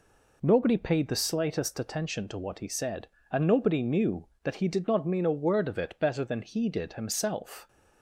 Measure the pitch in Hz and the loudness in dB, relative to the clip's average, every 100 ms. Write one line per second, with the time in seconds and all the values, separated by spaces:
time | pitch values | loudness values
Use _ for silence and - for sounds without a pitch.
0 | _ _ _ _ 139 233 - 226 - 165 | _ _ _ _ 4 6 6 2 2 2
1 | 143 123 - 160 160 151 135 - 120 156 | 2 -2 0 0 0 0 -4 -4 -6 -4
2 | 160 - 95 101 92 90 95 - 131 95 | -4 -6 -6 -6 -6 -8 -8 -4 -4 -6
3 | - _ _ 135 156 254 226 156 120 160 | -10 _ _ 0 4 4 4 2 2 2
4 | 196 87 - _ - - 185 190 185 214 | 0 -2 -8 _ -6 -2 -2 0 0 0
5 | 156 185 170 147 151 208 156 104 - - | 0 0 0 2 2 2 0 -2 -4 0
6 | 151 131 127 117 - 220 226 113 82 - | 0 0 -2 -4 -4 -2 0 -2 -4 -6
7 | 110 - 214 165 - - - _ _ _ | -4 -2 -2 -4 -8 -18 -20 _ _ _